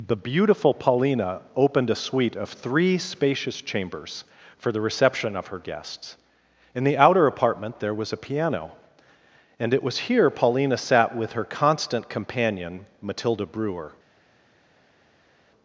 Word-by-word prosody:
The 115 Hz, -, +1 dB
beautiful 175 Hz, -, +3 dB
Paulina 125 Hz, -7 st, +1 dB
opened 140 Hz, -2 st, +3 dB
a 110 Hz, -, +2 dB
suite 130 Hz, -4 st, -1 dB
of -, -, -7 dB
three 165 Hz, +9 st, +1 dB
spacious 165 Hz, -7 st, -2 dB
chambers 95 Hz, -5 st, -7 dB, 0.3 s
for 120 Hz, -, -2 dB
the 110 Hz, -2 st, -3 dB
reception 125 Hz, 0 st, +1 dB
of 90 Hz, -, -7 dB
her -, -, -10 dB
guests. -, -, -11 dB, 0.6 s
In 125 Hz, +2 st, -3 dB
the 140 Hz, 0 st, +3 dB
outer 175 Hz, +7 st, +8 dB
apartment 115 Hz, 0 st, -1 dB
there 105 Hz, 0 st, -2 dB
was 110 Hz, -1 st, -5 dB
a -, -, -5 dB
piano; 140 Hz, -, -4 dB, 0.9 s
and 115 Hz, +2 st, -1 dB
it 135 Hz, -, +2 dB
was 130 Hz, -1 st, -3 dB
here 245 Hz, -1 st, +5 dB
Paulina 130 Hz, 0 st, +1 dB
sat 115 Hz, +1 st, +3 dB
with 110 Hz, 0 st, -5 dB
her 110 Hz, -2 st, -3 dB
constant 145 Hz, -6 st, 0 dB
companion, 100 Hz, -5 st, -4 dB, 0.2 s
Matilda 105 Hz, +1 st, -3 dB
Brewer. 105 Hz, -4 st, -7 dB
120 Hz, 140 wpm, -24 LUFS, 110-140 Hz, 0.9 s, outer